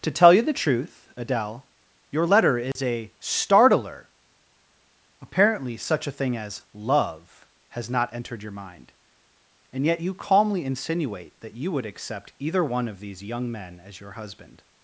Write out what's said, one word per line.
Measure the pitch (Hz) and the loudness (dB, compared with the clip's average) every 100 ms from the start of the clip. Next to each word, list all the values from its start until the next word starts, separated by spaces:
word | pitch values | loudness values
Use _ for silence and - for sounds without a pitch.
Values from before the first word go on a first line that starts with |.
To | 160 | -4
tell | - 175 | 8 10
you | 190 | 10
the | 254 | 4
truth, | - 160 120 156 - _ | -2 0 0 -2 -14 _
Adele, | - 117 120 107 120 _ _ _ _ _ | -12 -4 -4 -4 -10 _ _ _ _ _
your | 147 | -2
letter | 170 202 180 120 | 4 6 6 2
is | 127 - | -2 -4
a | 131 117 110 _ | -2 -2 -6 _
"startler!" | - - - 196 247 175 101 69 - _ _ _ _ _ _ _ _ _ _ _ | -6 -6 4 8 8 6 0 -12 -18 _ _ _ _ _ _ _ _ _ _ _
Apparently | - - 214 208 127 | -6 2 2 2 -6
such | 113 - 156 - | -8 -2 -2 -2
a | |
thing | - 135 117 | -4 -2 -2
as | 104 - _ | -6 -12 _
love | 104 107 143 98 80 82 - _ _ _ | -10 0 2 0 -6 -18 -20 _ _ _
has | 123 113 | -10 -2
not | 123 120 | -2 -2
entered | 120 117 113 | -6 -10 -10
your | 107 | -10
mind, | 101 95 85 64 _ _ _ _ _ _ _ _ | -12 -14 -18 -20 _ _ _ _ _ _ _ _
and | 131 | -2
yet | 147 165 | 0 0
you | 170 | -4
calmly | 185 - 196 214 196 | -6 2 4 4 -2
insinuate | 135 131 - 170 135 95 82 _ | -4 -6 -4 -4 -4 -6 -12 _
that | 110 | -16
you | 110 170 | -8 -4
would | 151 | -4
accept | 110 - - 104 - _ | -4 -10 -10 -10 -12 _
either | 147 185 | -4 -2
one | 151 120 120 | 0 -2 -4
of | 95 | -6
these | 101 92 | -12 -10
young | 101 120 123 | -8 -6 -6
men | 113 92 87 | -8 -10 -14
as | 92 95 | -18 -16
your | 101 | -16
husband. | 107 107 92 87 67 _ _ | -14 -14 -16 -20 -20 _ _